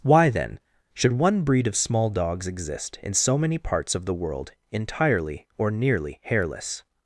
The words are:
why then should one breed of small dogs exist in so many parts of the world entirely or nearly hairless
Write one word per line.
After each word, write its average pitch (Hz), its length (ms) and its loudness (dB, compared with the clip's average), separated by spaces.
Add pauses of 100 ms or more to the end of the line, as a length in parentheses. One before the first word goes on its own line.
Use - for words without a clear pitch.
why 156 260 6
then 65 280 -4 (360)
should 127 200 2
one 180 300 2
breed 131 240 4
of 104 80 -2
small 113 340 0
dogs 90 380 -2
exist 90 560 -8
in 98 100 -6
so 131 240 2
many 160 200 0
parts - 360 -2
of 90 120 -4
the 95 80 -2
world 78 380 -6 (200)
entirely 107 760 -2 (120)
or 107 120 0
nearly 107 540 0
hairless 87 600 -2 (220)